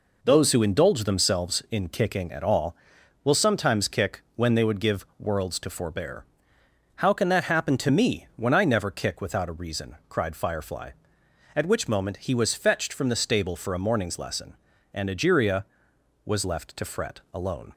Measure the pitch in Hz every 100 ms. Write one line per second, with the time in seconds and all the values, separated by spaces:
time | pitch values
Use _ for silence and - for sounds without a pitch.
0 | _ _ 113 147 139 127 107 98 185 151
1 | 104 95 - 92 87 - - 110 87 -
2 | 107 98 85 73 92 95 82 - _ _
3 | _ _ 139 143 214 202 147 107 - -
4 | 98 - _ - 120 117 110 101 107 98
5 | - _ 98 101 92 - 92 - 87 92
6 | 78 58 - _ _ _ _ _ _ -
7 | 185 202 180 185 - 160 - 131 143 147
8 | 240 - - - 117 160 185 110 98 -
9 | 110 - 98 101 87 82 85 80 65 -
10 | _ - 82 80 90 80 - - 123 -
11 | _ _ _ _ _ - 160 226 - 104
12 | 95 98 - 120 110 - 214 - - -
13 | 131 113 - 110 92 85 - 90 101 117
14 | 87 - 64 - - - _ _ _ 101
15 | 98 92 165 165 104 95 - _ _ _
16 | _ _ - 104 95 80 - - - -
17 | 78 - _ 92 92 76 55